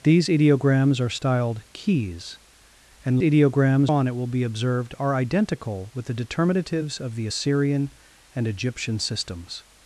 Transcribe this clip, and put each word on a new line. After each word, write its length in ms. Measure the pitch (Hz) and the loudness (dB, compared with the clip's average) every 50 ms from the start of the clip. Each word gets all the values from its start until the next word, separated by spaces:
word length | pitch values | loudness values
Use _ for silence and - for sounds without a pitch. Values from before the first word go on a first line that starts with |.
| - | 6
These 260 | 151 160 175 160 - | 6 6 6 4 2
ideograms 680 | 170 147 151 147 143 127 139 139 135 135 135 143 139 123 | 2 4 6 6 4 4 4 4 4 4 4 4 2 2
are 100 | 123 117 | 0 -4
styled 520 | - - - 135 127 123 120 117 113 107 - _ _ | -4 -4 -2 0 0 0 0 -2 -4 -6 -10 _ _
"keys," 680 | - - 214 190 139 110 92 85 82 - - - - _ _ _ _ _ _ _ _ _ _ - - - | -6 -2 0 0 0 0 -4 -8 -12 -14 -16 -18 -20 _ _ _ _ _ _ _ _ _ _ -20 -8 -2
and 180 | 131 127 127 | 0 0 2
ideograms 720 | 147 156 147 147 147 139 123 139 135 135 135 135 143 143 | 2 4 4 6 4 4 4 2 2 4 4 4 4 4
on 200 | 151 143 131 127 | 2 2 0 0
it 80 | 123 | -2
will 120 | 123 123 120 | -4 -6 -4
be 140 | 123 127 | -2 -2
observed 520 | 123 117 110 110 120 127 123 123 120 117 - - | -2 -2 -4 -4 -2 -2 -2 -2 -4 -6 -8 -4
are 160 | 139 139 139 | -2 -2 0
identical 760 | 131 131 117 160 196 214 - - - - 117 104 95 95 107 - | 0 -2 0 0 0 0 0 -2 -6 -6 -8 -8 -8 -10 -10 -10
with 120 | 127 113 | -10 -8
the 80 | - 123 | -6 -6
determinatives 880 | 113 120 - - - 165 175 180 185 170 - 170 160 151 147 - - | -6 -6 -6 -2 0 0 2 2 0 -2 -2 -4 -4 -4 -6 -8 -8
of 140 | 139 127 113 | -8 -8 -6
the 140 | 117 110 | -6 -6
Assyrian 680 | 107 - - - 143 143 143 143 139 143 139 143 139 - - - - _ _ _ _ _ | -6 -6 -4 -2 0 0 2 2 2 0 0 -2 -4 -8 -18 -20 -20 _ _ _ _ _
and 140 | 131 117 113 | -4 -4 -4
Egyptian 500 | 104 95 - 123 117 - - - 113 104 | -4 -4 -6 -6 -6 -6 -6 -6 -4 -4
systems. 680 | - - 113 - - - 95 85 85 - - - - _ _ _ _ | -4 -4 -4 -6 -6 -8 -10 -12 -12 -14 -16 -16 -16 _ _ _ _